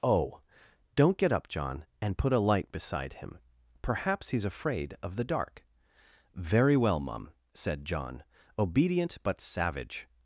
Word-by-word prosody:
"Oh! - - +2 0.5
don't 165 +7 +7
get 185 -3 +4
up, - - +1
John, 70 +1 -5 0.2
and 105 -3 -2
put 135 -1 +2
a 125 - +6
light 105 -2 +3
beside - - -4
him; - - -14 0.4
perhaps 195 +1 -1
he's 120 -5 0
afraid 80 -6 -3
of 90 - -7
the 120 - -1
dark." 120 - -4 0.7
"Very 115 +11 +5
well, 105 - +4
mum," 70 -1 -8 0.2
said 70 -1 -3
John, 70 -7 -5 0.3
obedient 170 - +2
but - - -2
savage. - - -2
105 Hz, 145 wpm, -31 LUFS, -, 0.7 s, don't